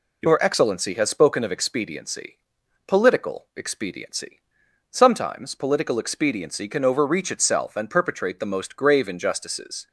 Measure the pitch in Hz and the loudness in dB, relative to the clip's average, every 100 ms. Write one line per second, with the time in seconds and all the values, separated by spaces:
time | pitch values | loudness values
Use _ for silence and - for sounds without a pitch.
0 | _ _ 160 156 190 - 120 90 - 92 | _ _ 2 4 4 2 2 2 -4 -2
1 | 107 - 147 139 110 110 - 120 92 71 | -2 4 4 4 -4 -4 -4 -4 -6 -8
2 | - - - _ _ _ _ _ - 196 | -10 -12 -14 _ _ _ _ _ 0 4
3 | 247 - 82 - _ - - - 98 65 | 4 2 -4 -10 _ -14 -10 -8 -8 -8
4 | - - - _ _ _ _ _ _ - | -10 -10 -12 _ _ _ _ _ _ 4
5 | 254 220 92 - 131 - 135 147 151 120 | 6 6 -4 -6 -14 -8 -2 -2 0 -2
6 | - - 151 110 82 - 104 147 135 131 | -4 -2 -2 -2 -8 -10 -6 0 2 2
7 | 143 180 185 110 - 87 60 104 107 175 | 2 0 -2 -2 0 0 -2 -6 -2 0
8 | - - 95 - 104 95 - - 139 143 | -2 -4 -6 -4 -4 -4 -6 0 4 4
9 | 101 90 95 - - - - - - | 2 -2 -2 -2 -8 -12 -10 -14 -12